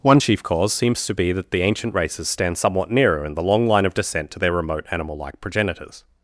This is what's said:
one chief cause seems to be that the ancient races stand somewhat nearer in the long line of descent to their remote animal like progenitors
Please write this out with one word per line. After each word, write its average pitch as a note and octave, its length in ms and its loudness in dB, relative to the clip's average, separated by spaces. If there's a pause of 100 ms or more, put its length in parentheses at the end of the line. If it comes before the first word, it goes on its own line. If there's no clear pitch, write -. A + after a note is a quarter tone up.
one C#3 180 8
chief A2 240 4
cause F2+ 300 0
seems A#2+ 340 0
to G#2+ 80 -4
be F2+ 200 0
that F#2 160 -4
the F#2 100 0
ancient G#2+ 340 0
races E2 320 -2
stand F2 300 -2
somewhat F#2 340 0
nearer G2+ 360 2
in D2+ 80 -6
the D#2+ 80 -4
long G#2+ 260 2
line G2+ 160 4
of F#2+ 80 0
descent D#2+ 380 -4
to - 80 -16
their F2 160 0
remote D#2 360 -4
animal D#2 280 -6
like C#2+ 240 -12
progenitors - 640 -6 (200)